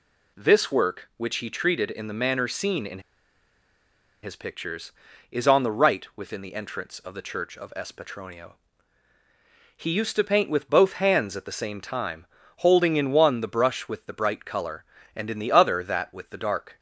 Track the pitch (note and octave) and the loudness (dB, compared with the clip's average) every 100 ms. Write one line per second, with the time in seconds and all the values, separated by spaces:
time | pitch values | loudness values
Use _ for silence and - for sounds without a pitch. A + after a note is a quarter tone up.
0 | _ _ _ - A2 G#3 - C3+ F#2 - | _ _ _ -2 6 6 6 2 2 -2
1 | - _ A#2 - A#2 - F3 D3+ G2+ - | -20 _ -6 -4 -8 -4 -2 0 -2 -4
2 | G#2+ G#2+ B2+ C3 B2 - G3+ F3+ G#2 F#2+ | -8 -4 -2 -2 -4 -2 -2 -4 -6 -12
3 | - _ _ _ _ _ _ _ _ _ | -18 _ _ _ _ _ _ _ _ _
4 | _ _ G#2 - G2 - F2 E2 - _ | _ _ -16 -12 -12 -10 -10 -10 -12 _
5 | - - _ A#2+ A#2+ C3+ B2 G#2+ D3 F#2+ | -20 -20 _ 0 4 4 2 4 2 2
6 | - - G2 G2+ F#2+ G#2+ G2+ - F2+ - | -10 -14 -10 -10 -10 -10 -8 -10 -10 -12
7 | F#2 F#2+ - G2 F2 - F#2+ - F2+ - | -12 -12 -8 -8 -8 -12 -12 -10 -12 -12
8 | - - F#2 E2+ F2 _ _ _ _ _ | -14 -12 -14 -14 -18 _ _ _ _ _
9 | _ _ _ _ _ _ _ _ E3+ F3 | _ _ _ _ _ _ _ _ -4 -2
10 | A3 - G3+ G3+ - D3 - D#3 F#3+ - | 0 -2 2 0 2 -2 4 6 6 4
11 | G3 F3+ G#2 G2 - - A2 G#2 - B2+ | 2 2 0 -8 -8 -8 -6 -8 -8 -6
12 | G2 D#2+ _ _ _ _ F3 F3+ E3+ D#3 | -6 -8 _ _ _ _ 4 6 6 2
13 | C#3 C#3+ D#3 A#2+ A2 A#2 B2+ - - G#2+ | 4 6 6 4 -2 2 2 0 -8 -10
14 | - G2+ G#2+ G#2 - G#2 E2+ D#2 _ _ | -10 -2 -2 -2 -6 -6 -4 -10 _ _
15 | _ - G#2+ G#2+ G#2+ D3 E3+ F2+ F#2 F2+ | _ -10 -8 -6 4 6 6 2 -2 -4
16 | - F#2 - F#2+ G#2+ F#2 - - | -4 -12 -14 -6 -4 -4 -6 -20